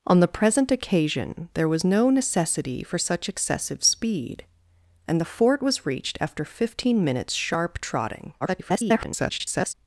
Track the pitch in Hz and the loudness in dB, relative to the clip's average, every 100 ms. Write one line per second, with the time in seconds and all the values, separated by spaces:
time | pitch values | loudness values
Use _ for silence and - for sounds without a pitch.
0 | - 180 175 - 214 220 269 262 - 180 | 6 6 6 4 2 4 2 0 2 2
1 | 151 143 90 - 170 - 160 160 180 202 | 2 -2 -6 -8 -8 -2 0 2 2 4
2 | 247 269 254 180 160 - 143 127 - 175 | 4 4 2 0 0 -2 -4 -8 -6 -4
3 | - 175 - - - 143 - 139 - - | -2 -4 -4 -6 -2 -2 -4 0 0 0
4 | 226 190 117 - - _ _ _ _ _ | -2 -2 -6 -12 -18 _ _ _ _ _
5 | - 165 165 - 233 277 269 262 151 131 | -2 -2 -2 2 4 4 0 -2 -4 -4
6 | - - 156 - 151 - 233 - 247 233 | -6 -4 -6 -4 -10 -4 -4 -2 2 2
7 | 156 123 - - - 165 170 - - 139 | 2 0 -2 -4 -2 -2 -2 -6 -4 -4
8 | 113 - - - 143 - - 285 226 226 | -4 -8 -16 -6 -4 -4 0 0 2 2
9 | - - - - - - - - | 0 -2 -2 -2 -4 -4 -4 -6